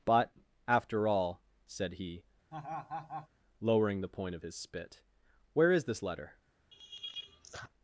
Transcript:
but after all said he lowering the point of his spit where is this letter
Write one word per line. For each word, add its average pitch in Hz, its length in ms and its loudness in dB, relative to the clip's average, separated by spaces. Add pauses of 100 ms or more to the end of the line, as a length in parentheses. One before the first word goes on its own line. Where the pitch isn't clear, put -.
but 113 300 6 (340)
after 113 400 2
all 92 360 2 (220)
said 90 280 -6
he 87 300 -10 (1400)
lowering 107 400 2
the 92 160 -8
point 92 220 -6
of 80 80 -12
his 82 120 -12
spit - 480 -12 (520)
where 170 180 6
is 165 120 2
this 113 180 -4
letter 87 320 -6 (1500)